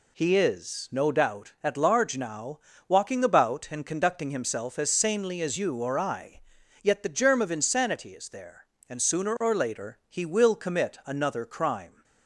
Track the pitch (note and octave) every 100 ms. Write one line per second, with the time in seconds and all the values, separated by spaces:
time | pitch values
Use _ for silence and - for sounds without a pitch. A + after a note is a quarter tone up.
0 | _ - E3 F#3+ E3 F2+ - - - B2+
1 | D3+ C#3+ C3 G#2 G2 _ D3+ C#3+ D#3+ A#3
2 | G#3 C3+ A#2+ G#2+ A#2+ D#3 _ - _ F#3+
3 | G3+ B3+ B3+ F3 A#2 C#3 - D3+ C#3+ D#3+
4 | F3 F3 C#3+ C#3 A#2+ A#2+ A#2+ - D3 -
5 | G#3+ G#3 F#3+ F3+ D#3+ C#3+ G3 A#2+ A#2+ C3+
6 | F#3 G2+ - - - _ _ _ G3 G3+
7 | F#3+ C#3+ C4+ C4 G3 D#3+ - B3+ B3 D#3
8 | - F#2 - G2+ F2 - _ _ _ B2
9 | - E3+ G3+ A#3 A3+ G#3 A#2+ G#2+ G2+ -
10 | _ - E3+ F#3+ A#3 G#3 F#3 F3 B2 -
11 | - C#3 C#3+ A#2+ A2+ - D#3+ A2 E2+ _
12 | _ _